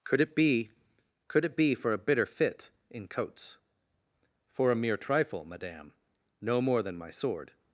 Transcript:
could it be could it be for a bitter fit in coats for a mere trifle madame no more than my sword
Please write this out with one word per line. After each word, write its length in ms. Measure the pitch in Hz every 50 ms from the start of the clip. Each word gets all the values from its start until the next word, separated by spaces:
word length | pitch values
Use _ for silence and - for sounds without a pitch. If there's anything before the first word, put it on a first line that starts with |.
| _
could 160 | - 143 135
it 160 | 156 156 -
be 360 | - 160 151 127 117 113 - _ _ _ _ _ _ _ _ _ _ _
could 180 | _ - 160 156
it 120 | 165 135
be 200 | - 160 147 127
for 180 | - - 117 107
a 40 |
bitter 280 | 95 - - 143 120 104
fit 460 | - - - 160 113 - - - - _ _ _ _
in 180 | - 117 101
coats 500 | - - 131 113 - - - - - - _ _ _ _ _ _ _ _ _ _ _ _ _ _ _ _ _ _ _
for 200 | _ - 131 127
a 60 | 120
mere 220 | 113 117 117 107
trifle 480 | 98 - - 139 156 147 - - 87 76
madame 480 | 82 87 87 - 90 85 78 76 73 _ _ _ _ _ _ _ _ _ _
no 200 | 107 113 120 123
more 220 | 123 131 127 117 101
than 140 | 98 90
my 140 | 85 85 85
sword 420 | - - - 131 98 80 73 - _ _ _ _